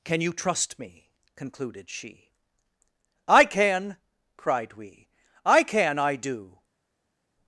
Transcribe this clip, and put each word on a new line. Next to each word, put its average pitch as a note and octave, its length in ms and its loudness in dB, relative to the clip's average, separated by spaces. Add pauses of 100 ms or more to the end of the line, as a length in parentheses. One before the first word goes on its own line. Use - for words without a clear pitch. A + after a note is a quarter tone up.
"Can E3 160 -2
you E3+ 140 -2
trust - 460 -4
me?" F2 320 -18 (240)
concluded B2 520 -12
she. - 440 -16 (960)
"I A#3+ 160 8
can," G3 540 0 (400)
cried A#2+ 360 -4
we. G#2 360 -20 (360)
"I G#3+ 180 6
can E3 360 0
I C#3+ 160 0
do! G#2+ 440 -10 (880)